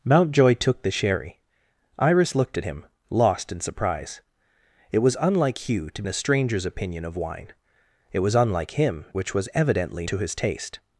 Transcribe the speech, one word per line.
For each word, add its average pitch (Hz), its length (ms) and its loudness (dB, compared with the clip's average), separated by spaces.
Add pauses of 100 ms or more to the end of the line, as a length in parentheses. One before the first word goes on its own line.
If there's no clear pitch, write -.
Mountjoy 139 520 6
took - 260 0
the 95 100 -2
sherry. 95 480 -2 (600)
Iris 175 340 4
looked - 240 0
at 82 80 -4
him, 76 220 -10 (240)
lost 104 420 2
in 87 80 -8
surprise. - 600 -6 (720)
It 107 80 4
was 123 200 4
unlike 160 380 0
Hugh 82 320 -4
to - 160 -10
a 92 60 -4
stranger's 120 540 0
opinion 87 380 -6
of 85 120 -8
wine. 82 360 -8 (600)
It 92 80 -2
was 101 160 0
unlike 104 360 0
him 104 420 -2
which 95 200 -4
was 98 200 -2
evidently 92 540 -2
to 98 100 -4
his - 160 -4
taste. - 460 -6 (200)